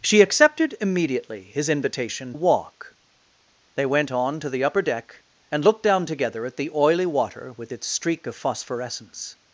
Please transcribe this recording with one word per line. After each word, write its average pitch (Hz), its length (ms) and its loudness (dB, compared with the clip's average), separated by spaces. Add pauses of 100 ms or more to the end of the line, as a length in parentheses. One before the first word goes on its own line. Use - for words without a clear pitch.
She 214 200 6
accepted 302 600 4
immediately 143 600 -2
his 139 260 -4
invitation 131 640 -2
walk. 151 640 -2 (800)
They 139 100 0
went 139 260 0
on 131 280 -2
to 151 100 -6
the 131 140 -2
upper 160 180 0
deck 127 420 -6 (280)
and 151 120 -2
looked 208 200 4
down 190 220 2
together 123 400 -4
at 127 120 -8
the 143 160 -4
oily 165 340 2
water 127 500 -4
with 117 140 -10
its - 160 -10
streak - 400 -4
of 113 80 -8
phosphorescence. - 1000 -8 (180)